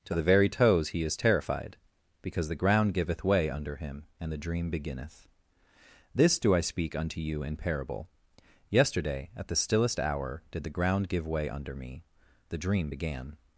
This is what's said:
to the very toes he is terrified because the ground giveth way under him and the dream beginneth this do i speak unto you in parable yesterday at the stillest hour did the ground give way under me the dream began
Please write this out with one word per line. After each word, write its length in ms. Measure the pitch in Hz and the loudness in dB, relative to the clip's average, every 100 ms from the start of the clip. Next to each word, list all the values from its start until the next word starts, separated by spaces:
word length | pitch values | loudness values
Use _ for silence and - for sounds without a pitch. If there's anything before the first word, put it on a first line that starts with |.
to 100 | - | -2
the 80 | 85 | 0
very 260 | 80 98 101 | 6 6 6
toes 400 | - 120 90 78 | 4 6 6 2
he 140 | 87 | -2
is 140 | 78 - | -4 2
terrified 600 | 117 90 - 67 - - _ _ _ _ | 2 2 0 -4 -6 -16 _ _ _ _
because 260 | 95 90 78 | -6 -4 -4
the 80 | |
ground 380 | 78 95 107 107 | 0 4 4 4
giveth 300 | 90 82 85 | 0 0 0
way 260 | 92 98 78 | 2 4 2
under 260 | 71 73 | -2 -6
him 300 | 73 76 71 - _ | -6 -8 -8 -14 _
and 120 | 80 | -6
the 60 | 76 | -4
dream 320 | 85 85 85 | -4 -2 -2
beginneth 580 | 80 73 65 80 - - _ _ _ _ _ - - _ | -4 -4 -8 -10 -16 -20 _ _ _ _ _ -20 -20 _
this 240 | - 170 - | 4 4 4
do 160 | 110 | 4
i 60 | 90 | 4
speak 340 | - - 82 | 2 -4 -4
unto 260 | 76 80 - | -2 -4 -4
you 220 | 78 76 | -4 -4
in 140 | 71 76 | -4 -4
parable 520 | 90 76 65 52 - _ _ _ _ _ _ | -2 -2 -4 -8 -10 _ _ _ _ _ _
yesterday 600 | 107 143 92 76 67 67 | 2 2 0 -4 -6 -8
at 120 | - - | -12 -6
the 60 | |
stillest 440 | - - 110 117 - | -4 0 2 2 0
hour 440 | 73 73 67 67 _ | -2 -2 -4 -8 _
did 140 | 82 | -8
the 60 | 76 | -6
ground 400 | 78 90 98 95 | -2 0 0 0
give 180 | 87 80 | -2 -2
way 220 | 80 76 | -2 -2
under 260 | 67 69 | -6 -8
me 280 | 67 64 67 _ _ _ _ _ | -10 -10 -12 _ _ _ _ _
the 80 | 82 | -4
dream 320 | 87 101 76 | 0 0 0
began 500 | 69 80 67 67 76 _ | -2 -4 -4 -8 -14 _